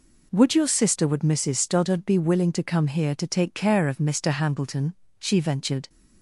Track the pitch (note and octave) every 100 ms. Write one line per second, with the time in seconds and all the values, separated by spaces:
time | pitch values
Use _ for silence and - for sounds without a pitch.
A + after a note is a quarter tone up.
0 | _ _ _ F#3 C4 D#4+ D4+ - G#3+ -
1 | D#3 D3 D#3 D#3 - C3 - F3 F3 F#3
2 | - F#3+ D#3+ F3+ F3 E3+ - E3+ D3+ D3+
3 | D3+ C#3+ E3+ F#3 F3 - G#3 G#3 D3 C3+
4 | D3+ D3 E3 C#3 D3+ C#3+ C3+ C#3+ C#3+ -
5 | - _ - F#3+ D#3 C#3 - C3+ - _
6 | _ _